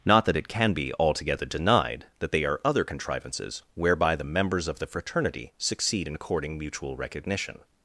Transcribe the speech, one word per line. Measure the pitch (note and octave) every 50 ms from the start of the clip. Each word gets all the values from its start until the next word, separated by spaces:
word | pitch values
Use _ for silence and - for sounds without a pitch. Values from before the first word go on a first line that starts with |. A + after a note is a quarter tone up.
| _
Not | G2 G#2 A2 -
that | - E2
it | D#2+ D2
can | - - A2 A2+ A2
be | F2+ D#2 C#2 B1+ -
altogether | - D#2+ D#2 D2 - C#2+ D2 C#2+ C#2 C#2
denied | B1+ - D2+ D#2+ G2 A#2+ G#2+ C2+ A#1+ A#1 - - _ _ _
that | - D#2+
they | - E2 D2
are | C#2+ D2 - -
other | C#3+ D3+ A#2 E2
contrivances | - D2+ C2+ - - C2+ C2 - - - - G1+ G#1+ - - _ _ _
whereby | E2 E2 F2 F2+ E2 E2+ D#2+ E2
the | D2+ C#2
members | C#2+ D#2+ F#2 G2 F#2+ F#2+ F2+ D#2+
of | D#2+ D#2 -
the | D#2
fraternity | - - F2 - - - F3 D3 E2+ - - A#1+ - _
succeed | _ - - A2 - - - - G2+ D#2+
in | D2+ D2+
courting | - - - F#2 D#2+ D2 D2+ D#2
mutual | D#2 D2+ D2 - - C#2 C#2 C2+
recognition. | B1+ B1+ B1 - - D#2+ F#2 G2 F#2+ - - - - - _ _ _